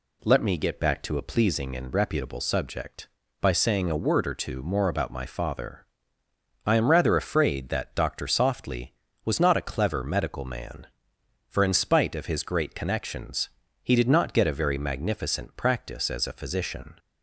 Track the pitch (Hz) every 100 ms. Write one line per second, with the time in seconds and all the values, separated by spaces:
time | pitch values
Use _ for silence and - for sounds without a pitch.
0 | _ _ 107 131 107 85 82 - 76 71
1 | - 73 - - 107 73 67 64 64 90
2 | 104 76 64 64 - 98 71 - - -
3 | - _ _ _ 98 87 - 101 90 78
4 | 117 160 80 67 - 65 71 98 95 76
5 | 62 62 64 - 82 67 58 - _ _
6 | _ _ _ _ _ _ - 113 117 165
7 | 131 85 - 151 139 69 65 69 - -
8 | 80 - 71 - 131 127 - 62 62 _
9 | _ _ - - 180 156 - - 101 71
10 | 65 92 82 - 64 58 57 65 - _
11 | _ _ _ _ _ - 95 95 - 165
12 | 90 78 - 78 - 87 78 - 85 110
13 | - 67 55 - - _ _ _ - 120
14 | 117 156 175 - 87 71 73 69 71 67
15 | - 107 73 - 58 - 131 123 - 57
16 | - 62 - - 67 92 - - 64 -
17 | _ _